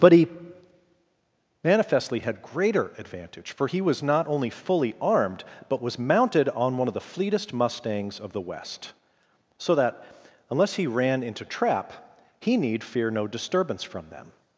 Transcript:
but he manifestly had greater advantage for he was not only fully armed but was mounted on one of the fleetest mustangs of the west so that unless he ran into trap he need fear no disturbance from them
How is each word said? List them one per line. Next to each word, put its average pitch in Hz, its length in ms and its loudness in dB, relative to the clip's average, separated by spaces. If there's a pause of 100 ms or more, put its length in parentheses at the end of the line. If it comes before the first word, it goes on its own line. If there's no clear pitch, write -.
but 175 100 12
he 170 160 10 (1400)
manifestly 160 580 2
had 110 200 -6
greater 175 560 -2
advantage - 540 -14
for 139 160 -2
he 175 160 -2
was 170 200 0
not 147 280 0
only 139 200 -2
fully 147 520 -2
armed 120 420 0 (240)
but 131 140 -2
was 120 180 -6
mounted 151 520 2
on 127 260 0
one 127 100 0
of 110 60 -2
the - 80 -6
fleetest 202 520 -4
mustangs 110 680 -2
of 101 120 -12
the 104 100 -4
west - 520 -12 (640)
so - 180 2
that 127 300 0 (440)
unless 170 260 0
he 185 120 -2
ran 131 340 0
into 113 240 -10
trap 151 480 -2 (460)
he 240 180 0
need 113 280 -2
fear 113 260 -2
no 107 160 -2
disturbance 123 560 -4
from 82 260 -12
them 78 220 -20 (260)